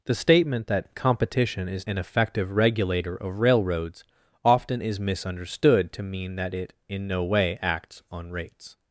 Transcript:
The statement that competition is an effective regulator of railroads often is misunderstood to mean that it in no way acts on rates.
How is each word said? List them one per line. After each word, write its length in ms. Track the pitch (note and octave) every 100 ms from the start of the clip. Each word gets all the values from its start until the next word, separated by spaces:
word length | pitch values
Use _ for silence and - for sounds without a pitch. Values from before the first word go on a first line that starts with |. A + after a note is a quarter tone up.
The 100 | -
statement 520 | A#2 - E3 D#3 B2 A2
that 280 | G2 -
competition 720 | - C3 A#2+ A2+ - A#2+ - F2+
is 200 | F#2 G#2+
an 120 | F#2+
effective 540 | F2+ - A2 - F#2
regulator 640 | G2 A2+ G#2+ F#2+ F2+ F2 F2+
of 240 | F#2+ G2
railroads 640 | A#2+ B2 F#2 E2+ E2 - - _ _ _
often 380 | A#2+ B2 - B2
is 180 | A2 G2+
misunderstood 920 | G2 F#2+ F#2+ F2+ F2 - D3+ A#2 E2+
to 80 | -
mean 320 | G2 F#2+ F#2 F#2
that 180 | F#2
it 200 | F#2 F#2 _ _
in 200 | G2 G2
no 160 | F#2
way 360 | F2 G#2 F#2 -
acts 400 | F#2 E2+ - - _
on 220 | F2 E2+
rates. 440 | F2 E2 _ - _ _